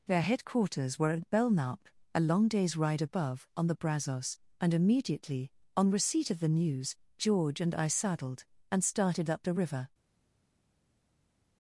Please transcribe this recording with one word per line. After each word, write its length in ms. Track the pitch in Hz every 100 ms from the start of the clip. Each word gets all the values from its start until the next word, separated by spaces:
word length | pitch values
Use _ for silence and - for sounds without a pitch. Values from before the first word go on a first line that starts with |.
| -
Their 140 | 180
headquarters 760 | 165 262 - 247 196 - 131 135
were 140 | 156
at 180 | 165 -
Belknap, 600 | 214 240 185 127 110 - - -
a 60 | 165
long 260 | 160 175 220
day's 300 | 214 180 156
ride 240 | 156 151
above, 480 | 156 190 139 131 - -
on 100 | 170
the 80 |
Brazos; 640 | 160 160 151 143 131 135 - - _
and 140 | 175
immediately, 760 | 165 185 254 - 151 - 135 135 _ _
on 160 | - 196
receipt 380 | 202 - 320 302
of 100 | 170
the 100 | 160
news, 460 | 160 170 131 131 - - -
George 440 | 214 202 151 143
and 120 | 175
I 140 | 165 156
saddled, 580 | - 208 170 131 127 - - _
and 140 | 196
started 460 | - - 190 165 160
up 100 | 156
the 140 | 185
river. 340 | 175 170 135 131 _ _ _ _ _ _ _ _ _ _ _ _ _ _ _ _ _ _